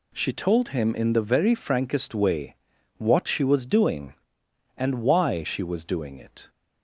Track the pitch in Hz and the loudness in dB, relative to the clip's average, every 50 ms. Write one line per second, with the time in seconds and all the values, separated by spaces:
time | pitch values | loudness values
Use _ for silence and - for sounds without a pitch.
0 | _ _ _ - - 127 123 - - 190 214 247 240 - - 127 110 113 110 - | _ _ _ -6 -4 -4 -4 -2 0 2 2 2 2 0 -2 0 0 0 0 0
1 | 113 113 113 117 107 104 120 143 180 226 240 - - - 139 123 131 131 - 135 | 0 2 2 0 2 2 0 2 2 2 0 0 0 -2 0 0 0 -2 -2 -4
2 | - - - 107 101 95 87 78 71 - _ _ _ _ _ _ _ _ _ _ | -4 -4 0 2 2 2 2 0 -4 -10 _ _ _ _ _ _ _ _ _ _
3 | 110 107 123 180 - - - - 143 131 143 135 123 127 190 226 208 139 87 73 | 2 2 2 2 2 -2 -4 -2 2 2 2 0 2 0 2 2 2 2 0 -4
4 | 71 65 - _ _ _ _ _ _ _ _ _ _ _ _ - 131 135 131 123 | -8 -12 -16 _ _ _ _ _ _ _ _ _ _ _ _ -4 -2 -2 -2 0
5 | 110 123 160 185 175 135 98 82 82 - - - 92 85 87 82 80 - 92 82 | 2 4 4 4 4 2 0 -2 -4 -4 -4 -4 -4 -4 -4 -6 -4 -4 -4 -4
6 | 76 69 69 65 - - _ - - _ _ _ _ _ _ _ | -4 -8 -12 -16 -18 -20 _ -20 -20 _ _ _ _ _ _ _